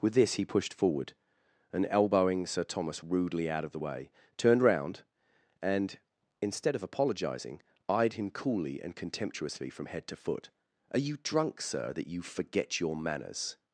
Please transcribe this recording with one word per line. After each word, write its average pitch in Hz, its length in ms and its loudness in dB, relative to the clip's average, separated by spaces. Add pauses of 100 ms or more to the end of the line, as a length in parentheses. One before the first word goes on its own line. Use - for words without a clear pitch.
With 110 140 2
this 123 180 6
he 98 120 0
pushed - 300 0
forward, 76 400 2 (580)
and 92 160 2
elbowing 95 600 4
Sir - 160 -2
Thomas 80 400 -4
rudely 85 460 0
out 78 140 -2
of 76 80 -8
the 78 80 -8
way, 71 340 -6 (260)
turned 120 240 6
round, 92 420 4 (580)
and, 98 360 0 (440)
instead 117 340 -2
of 101 80 -4
apologising, 82 800 -2 (260)
eyed 110 260 4
him 104 140 -2
coolly 87 520 -2
and 87 140 -10
contemptuously 76 760 -6
from 71 180 -10
head - 220 -8
to 78 80 -10
foot. - 340 -4 (400)
"Are 120 80 2
you 143 240 -2
drunk, 156 380 -2
sir, 64 320 -4
that 80 140 -6
you 85 140 -6
forget - 600 -2
your 80 160 0
manners?" 73 600 -6 (160)